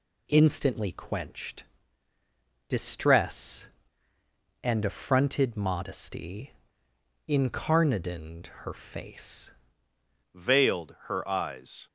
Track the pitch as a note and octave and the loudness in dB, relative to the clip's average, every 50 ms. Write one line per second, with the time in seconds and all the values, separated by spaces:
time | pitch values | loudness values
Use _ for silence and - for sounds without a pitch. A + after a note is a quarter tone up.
0 | _ _ _ _ _ _ C#3+ D3+ D#3 D3+ - - - C3+ A#2 - G#2+ F#2+ - - | _ _ _ _ _ _ 6 6 8 6 4 2 0 0 0 0 -4 -4 -4 -8
1 | - - - F#2 D#2 D#2 - - - - - - - _ _ _ _ _ _ _ | -8 -4 -4 -4 -4 -6 -10 -12 -12 -12 -12 -14 -20 _ _ _ _ _ _ _
2 | _ _ _ _ _ _ _ _ _ _ _ _ _ _ C3 A#2+ - - - - | _ _ _ _ _ _ _ _ _ _ _ _ _ _ -4 -2 0 -2 -4 0
3 | - D3 C#3 A2+ E2+ - - - - - - - - - _ _ _ _ _ _ | 4 6 6 6 6 2 -2 -2 -2 -2 -4 -6 -10 -18 _ _ _ _ _ _
4 | _ _ _ _ _ _ _ _ _ _ _ _ - B2+ A#2 A2 G#2 G2 - - | _ _ _ _ _ _ _ _ _ _ _ _ -2 0 0 0 0 -2 -4 -6
5 | - - C3+ B2+ C#3+ C#3 - - C#3 B2 A2 G#2+ G2+ F#2+ F#2 F2 F2 - - - | -2 2 4 4 4 2 2 0 0 0 0 -4 -2 -2 -2 -2 -4 -4 -4 -2
6 | - - - F2+ E2 E2+ F#2 G#2 C3 - _ _ _ _ _ _ _ _ _ _ | -2 -2 -4 -8 -8 -8 -10 -10 -12 -14 _ _ _ _ _ _ _ _ _ _
7 | _ _ _ _ _ - D3+ C#3 C3+ B2 - - - - D#3 E3 E3 D3+ A#2+ F#2+ | _ _ _ _ _ 0 2 2 2 0 -2 -4 0 2 4 4 4 4 2 0
8 | D#2+ F2 E2+ E2 D#2 D#2+ E2 E2 D#2 - - - - - D#2+ - - - - - | -2 -4 -6 -6 -8 -10 -12 -12 -14 -16 -18 -12 -10 -10 -10 -10 -16 -12 -12 -10
9 | - G#2+ - - - - - - - - _ _ _ _ _ _ _ _ _ _ | -10 -10 -12 -8 -6 -4 -4 -4 -6 -8 _ _ _ _ _ _ _ _ _ _
10 | _ _ _ _ _ _ _ F#2 F2 A#2 C3 C#3 C#3 A2+ G2 F2 E2 - - _ | _ _ _ _ _ _ _ -8 0 4 4 6 6 4 2 0 -6 -12 -18 _
11 | - - G#2 F#2 - G2 G2 F#2 E2+ D2+ C2+ C2 C2 - - - - _ | -8 -6 -6 -4 -2 -2 -2 -2 -2 -4 -8 -12 -16 -18 -20 -20 -20 _